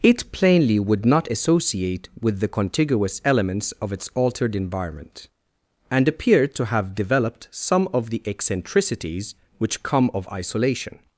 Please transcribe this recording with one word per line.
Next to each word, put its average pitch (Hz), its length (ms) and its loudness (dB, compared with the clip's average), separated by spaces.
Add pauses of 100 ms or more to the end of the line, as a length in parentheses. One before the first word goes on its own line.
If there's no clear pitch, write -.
It - 280 4
plainly 165 480 4
would 101 260 0
not 147 260 4
associate 98 800 -2 (120)
with 107 180 0
the 104 80 0
contiguous 104 760 0
elements 104 560 0
of 101 100 -4
its 95 240 -8
altered 123 400 0
environment, 90 720 -6 (640)
and 131 160 4
appeared 151 480 2
to 123 120 -2
have 101 280 -2
developed 110 560 -2
some 185 420 -2
of 117 160 -2
the 113 160 -4
eccentricities 95 1080 -4 (220)
which - 260 -4
come 131 320 2
of 95 160 -6
isolation. 113 680 -4 (180)